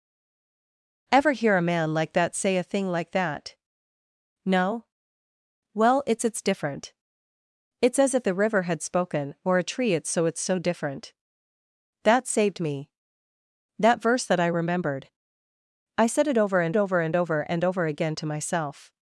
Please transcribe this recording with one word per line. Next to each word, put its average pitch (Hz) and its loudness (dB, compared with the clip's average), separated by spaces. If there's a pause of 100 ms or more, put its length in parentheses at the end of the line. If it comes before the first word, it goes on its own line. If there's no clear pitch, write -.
(1080)
Ever 285 4
hear 220 2
a 175 2
man 170 0
like 160 -2
that 175 0
say 190 0
a 175 -2
thing 190 -4
like 170 -4
that? 175 -4 (880)
No? 185 0 (920)
Well, 240 2
it's 226 -2
it's - -4
different. 160 -4 (880)
It's 254 2
as 269 2
if 254 0
the 190 0
river 202 0
had 170 -4
spoken 151 -4
or 185 2
a 175 0
tree 240 -2
it's 151 -2
so 170 0
it's 165 -2
so 185 -2
different. 160 -6 (920)
That 247 4
saved 208 0
me 147 -6 (880)
that 220 2
verse 247 0
that 180 0
I 170 2
remembered. 170 -2 (880)
I 226 4
said 294 0
it 254 2
over 196 2
and 165 0
over 190 2
and 160 0
over 165 0
and 170 -2
over 180 0
again 156 -2
to 160 -8
myself. 151 -6 (140)